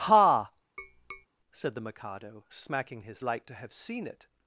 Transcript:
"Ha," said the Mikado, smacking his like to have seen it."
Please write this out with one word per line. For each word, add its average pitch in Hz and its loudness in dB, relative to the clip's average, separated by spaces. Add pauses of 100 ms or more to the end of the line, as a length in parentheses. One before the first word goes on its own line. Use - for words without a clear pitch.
"Ha," 185 8 (1000)
said 127 -6
the 120 -8
Mikado, 107 -12
smacking 131 -6
his 107 -16
like 117 -4
to 123 -16
have 117 -16
seen 233 -8
it." - -14 (180)